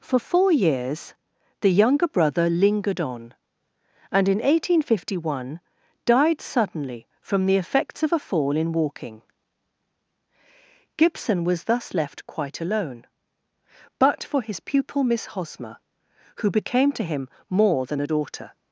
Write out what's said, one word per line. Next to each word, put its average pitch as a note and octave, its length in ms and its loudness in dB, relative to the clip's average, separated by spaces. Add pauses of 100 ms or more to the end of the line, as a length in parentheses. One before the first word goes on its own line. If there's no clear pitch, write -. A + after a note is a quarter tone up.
For - 180 0
four F#4 320 2
years D3+ 600 0 (480)
the G3 100 4
younger B3 360 4
brother E3+ 420 2
lingered F#3+ 500 2
on, A#2+ 340 -6 (800)
and G3 160 2
in G3 140 2
eighteen D#4+ 400 2
fifty F3 480 -2
one C3+ 300 -6 (460)
died D4 360 2
suddenly D3 640 -4 (160)
from F#3+ 240 0
the F#3+ 100 4
effects - 460 -2
of D4+ 100 0
a D#4+ 80 0
fall D3 380 -2
in E3 160 -2
walking. C#3 480 -6 (1800)
Gibson A3 460 0
was F3 220 0
thus B3 280 -2
left D#3 320 -4
quite - 340 -8
alone, E3 460 -4 (920)
but C4+ 240 2
for C#4 180 -2
his G#3 180 -8
pupil - 440 -2
Miss A#3 240 0
Hosmer, A#2+ 500 -10 (600)
who G#3+ 120 0
became B3 440 2
to A3+ 100 -6
him D3 260 -4 (180)
more F3+ 380 2
than C#3+ 160 -4
a C#3+ 80 -2
daughter. D3 460 -6 (200)